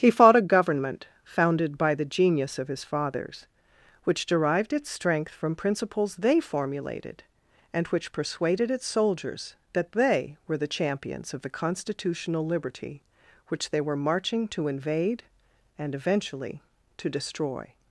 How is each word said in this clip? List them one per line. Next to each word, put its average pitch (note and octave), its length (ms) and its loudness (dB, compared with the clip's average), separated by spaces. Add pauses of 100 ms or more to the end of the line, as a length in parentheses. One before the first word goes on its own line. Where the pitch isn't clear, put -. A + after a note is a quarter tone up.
He A#3+ 80 10
fought A3+ 260 10
a A#3+ 60 6
government E3 640 0 (180)
founded E3 540 2
by D#3 160 2
the D3 160 -4
genius E3 480 2
of C3 120 -6
his C#3 140 -6
fathers, - 640 -6 (580)
which - 220 0
derived E3+ 480 2
its D4 160 -4
strength D#3+ 420 -2
from D#3+ 220 -4
principles G#3 640 -2
they B3 240 4
formulated, C#3+ 840 -6 (500)
and E3+ 180 0
which - 220 -2
persuaded F3+ 600 0
its B3+ 160 -4
soldiers G3+ 720 -2 (160)
that F3 180 -2
they G3 460 0 (100)
were D#3 100 -2
the D3 100 -2
champions C#3 680 -4
of C3+ 80 -12
the C3+ 100 -10
constitutional E3+ 960 -4
liberty C#3+ 560 -6 (460)
which - 200 -6
they D3+ 120 0
were C#3+ 260 -2
marching F#3+ 400 0
to D#3+ 200 -4
invade, D#3 540 -2 (560)
and D3 160 -6
eventually C#3+ 680 -4 (340)
to - 100 -6
destroy. C3+ 640 -6 (180)